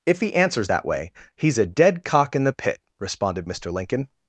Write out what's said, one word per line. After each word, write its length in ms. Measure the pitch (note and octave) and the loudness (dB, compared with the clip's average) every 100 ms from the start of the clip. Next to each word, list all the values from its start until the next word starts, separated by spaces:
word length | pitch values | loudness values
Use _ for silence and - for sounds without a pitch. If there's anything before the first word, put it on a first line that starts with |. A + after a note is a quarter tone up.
"If 160 | - F3 | 0 0
he 140 | A3 | 0
answers 360 | - F#3 - G2 | 2 2 0 0
that 180 | F#2 | -2
way, 260 | D2+ D2 E2 - - _ | 0 -4 -6 -16 -20 _
he's 200 | D#3 A2+ | 0 2
a 80 | |
dead 400 | F#2+ F#2 F3+ F3 | 0 4 4 4
cock 300 | - D3 C#3+ | 0 2 2
in 80 | C#3 | 0
the 100 | C3+ | 0
pit," 260 | C3+ - - _ _ | 0 -4 -4 _ _
responded 500 | F#2+ - G2 F2+ E2+ | -10 -2 -2 -2 -8
Mister 240 | F2 F2+ | -8 -6
Lincoln. 380 | F2+ F#2 B2+ C3+ _ | -8 -4 -4 -6 _